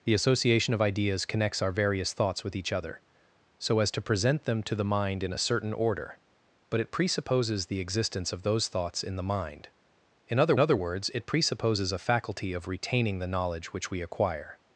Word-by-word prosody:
The 115 - +3
association 120 +1 +4
of 110 - +1
ideas 100 -2 +1
connects 105 -2 0
our 95 - +1
various 100 -2 +1
thoughts - - -1
with - - -6
each - - -3
other, - - -5 0.6
so 115 -2 +2
as 105 -1 +3
to - - -3
present 120 +8 +2
them 115 -4 0
to 110 +2 -3
the 105 -1 -1
mind 100 -2 0
in 95 -1 -3
a 95 - 0
certain 110 -3 0
order; 110 -1 -2 0.5
but 115 - +1
it 115 - -3
presupposes 125 - +1
the 100 0 -4
existence 95 -2 -2
of 90 - -7
those 105 +2 +2
thoughts 90 -1 -3
in 95 - -6
the 95 +1 -5
mind, 90 -7 -4 0.6
in - - 0
other - - +6
other - - +6
words 90 +3 -2
it 120 - -4
presupposes 115 - +2
a 95 - -2
faculty 105 -3 -1
of 90 0 -7
retaining 100 +2 0
the 90 - -5
knowledge 90 -2 -3
which 95 - -5
we 95 - -5
acquire. 85 - -3
100 Hz, 200 wpm, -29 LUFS, 95-115 Hz, 0.6 s, other